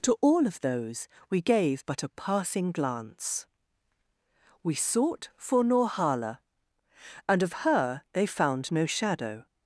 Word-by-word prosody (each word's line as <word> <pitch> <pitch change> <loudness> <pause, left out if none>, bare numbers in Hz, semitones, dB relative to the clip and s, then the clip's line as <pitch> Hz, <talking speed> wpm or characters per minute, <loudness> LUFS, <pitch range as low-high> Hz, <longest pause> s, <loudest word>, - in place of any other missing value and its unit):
To 240 -3 +3
all 295 +1 +6
of 185 - -7
those 120 -3 -4 0.2
we 185 -2 +1
gave 165 - +2
but 145 -1 -4
a 145 - -5
passing 195 0 -2
glance. 125 -9 -3 1.2
We 160 -3 -1
sought 245 - +1
for 250 -2 +2
Norhala. 170 - +1 0.9
And 195 -1 +4
of 180 - -1
her 135 - +2
they 190 +2 +2
found 135 -6 -1
no 160 -1 +2
shadow. 130 - -2
170 Hz, 130 wpm, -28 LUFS, 130-215 Hz, 1.2 s, all